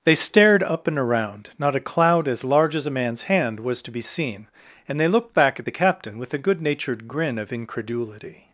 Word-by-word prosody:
They 160 -1 +7
stared 210 +4 +7
up 165 -3 -4
and 160 -3 -1
around; 110 -5 -2
not 145 -1 0
a 135 - -3
cloud 165 -2 +3
as 125 -2 -2
large 150 +4 +3
as 150 -1 -3
a 135 -3 -4
man's 120 -2 -3
hand 160 - 0
was 125 +1 -3
to - - -12
be 120 0 -7
seen, 115 - -4 0.4
and 140 +2 -5
they 160 - +4
looked 230 +5 0
back 140 -4 +4
at - - -12
the - - -6
captain 180 - 0
with 125 0 -11
a 150 - -2
good 195 +3 -1
natured 145 -6 -3
grin 140 0 -4
of 105 +1 -8
incredulity. 115 -2 -9
140 Hz, 225 wpm, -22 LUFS, 115-160 Hz, 0.4 s, They